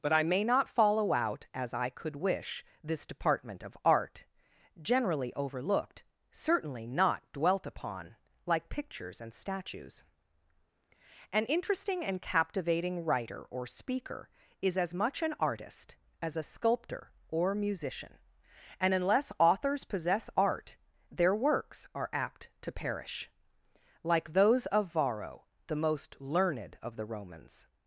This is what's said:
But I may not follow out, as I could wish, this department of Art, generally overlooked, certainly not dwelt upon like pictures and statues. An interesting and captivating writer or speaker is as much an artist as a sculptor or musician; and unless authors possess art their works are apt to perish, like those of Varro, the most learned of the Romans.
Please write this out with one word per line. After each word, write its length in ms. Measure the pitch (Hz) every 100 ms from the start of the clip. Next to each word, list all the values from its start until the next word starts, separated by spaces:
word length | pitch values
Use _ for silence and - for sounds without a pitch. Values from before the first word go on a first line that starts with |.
But 120 | 147
I 100 | 156
may 200 | 160 185
not 240 | 220 254 -
follow 460 | - 214 214 208
out, 320 | 135 113 120 -
as 200 | 131 123
I 160 | 123 123
could 260 | - 160
wish, 500 | 143 185 104 - - - _
this 220 | 151 156
department 580 | - 143 165 143 123 95
of 140 | 101 -
Art, 400 | 165 139 - - - _ _ _ _ -
generally 520 | 151 254 226 151 127
overlooked, 680 | - 139 131 139 196 - - _ _ _
certainly 560 | - - 339 151 123 117
not 440 | 135 185 104 _
dwelt 360 | 139 165 190 -
upon 480 | - 110 95 85 - _ _ -
like 240 | 165 _
pictures 500 | - - - 92 90
and 140 | 113
statues. 680 | - - 190 - 87 67 - - _ _ _ _ _ _ _ _ _ - - -
An 120 | 214
interesting 600 | 220 330 - 381 - 370
and 180 | 294 185
captivating 840 | - 175 160 196 165 165 180 180
writer 380 | 165 127 117 104
or 220 | - 127 123
speaker 640 | - - 254 - 52 - _ _ _
is 160 | 196 180
as 160 | 175
much 280 | 175 226 -
an 120 | 320 -
artist 560 | 151 113 - - - - _ _
as 140 | 165 156
a 80 |
sculptor 680 | 151 - 226 240 - - - _ -
or 280 | 160 180 208
musician; 640 | 208 190 139 - - - _ _ _ - - -
and 140 | 185
unless 380 | 185 180 233 - -
authors 440 | 170 190 277 285
possess 460 | - 190 160 208 - -
art 400 | 196 90 - - _ _ _
their 240 | 156 175
works 540 | 208 269 196 - - -
are 160 | 139 127
apt 380 | 147 123 _ - _
to 80 | -
perish, 600 | - 143 95 65 - - _ _ _ _ _ _ _
like 300 | 165 165 -
those 340 | 165 208 240 -
of 240 | 214 185
Varro, 540 | 165 135 110 87 64 _ _ -
the 100 | 151
most 440 | 156 151 - -
learned 580 | 139 165 190 131 92 -
of 160 | 120 113
the 100 | 107
Romans. 640 | 107 95 82 58 214 - _